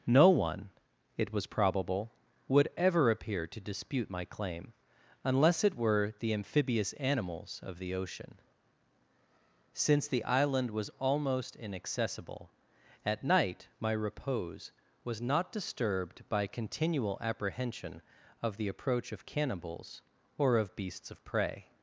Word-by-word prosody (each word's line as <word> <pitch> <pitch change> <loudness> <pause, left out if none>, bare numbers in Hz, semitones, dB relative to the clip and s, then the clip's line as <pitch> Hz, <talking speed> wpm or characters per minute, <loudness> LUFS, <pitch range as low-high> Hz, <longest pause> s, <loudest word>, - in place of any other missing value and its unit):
No 135 +9 +11
one, 105 - +2 0.5
it 100 - -1
was 105 -3 -1
probable, 95 +1 0 0.3
would 145 +2 +6
ever 170 -8 +5
appear 105 -6 -2
to 85 - -11
dispute 105 +4 -4
my 90 -2 -4
claim, 90 -2 -7 0.5
unless 155 +9 +5
it 205 - +4
were 105 -3 +2
the 115 -2 +1
amphibious 110 0 +1
animals 130 - -2
of 90 -2 -9
the 90 0 -5
ocean. 95 -1 -6 1.4
Since 145 -1 +4
the 125 -3 0
island 130 -1 +2
was 105 -1 -3
almost 135 -1 0
inaccessible, 100 -5 -5 0.6
at 105 +5 -1
night 150 - +3
my 110 - +1
repose 110 - -3 0.3
was 115 -2 -5
not 145 +9 +1
disturbed 100 - -3
by 105 -2 +1
continual 120 - -1
apprehension 115 +2 -4 0.4
of 115 -3 -1
the 105 -1 -2
approach 120 +4 -2
of 110 - -9
cannibals 95 - -4 0.4
or 130 -5 +5
of 105 -4 -1
beasts 95 -2 -7
of - - -15
prey. - - -2
110 Hz, 130 wpm, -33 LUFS, 100-135 Hz, 1.4 s, No